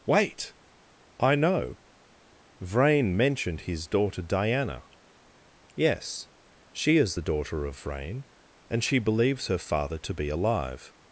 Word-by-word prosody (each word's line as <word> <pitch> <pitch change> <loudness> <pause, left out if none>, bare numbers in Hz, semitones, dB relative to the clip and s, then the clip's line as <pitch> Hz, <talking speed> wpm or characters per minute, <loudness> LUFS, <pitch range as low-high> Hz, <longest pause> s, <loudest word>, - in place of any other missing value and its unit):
"Wait! - - +2 0.6
I 130 +3 +6
know! 150 - +1 0.8
Vrain 125 +2 +4
mentioned 120 - +1
his 85 -2 -6
daughter 100 +2 0
Diana." 105 +9 -1 0.9
"Yes, - - 0 0.4
she 155 +2 +4
is 105 - +3
the 85 - -4
daughter 75 -1 -3
of 70 -1 -7
Vrain, 75 - -8 0.4
and 115 0 -1
she 130 +3 +4
believes 115 +4 +2
her 95 - +1
father 80 -2 -3
to 80 - -6
be 75 -1 -4
alive." 75 - -2
100 Hz, 125 wpm, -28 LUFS, 80-130 Hz, 0.9 s, I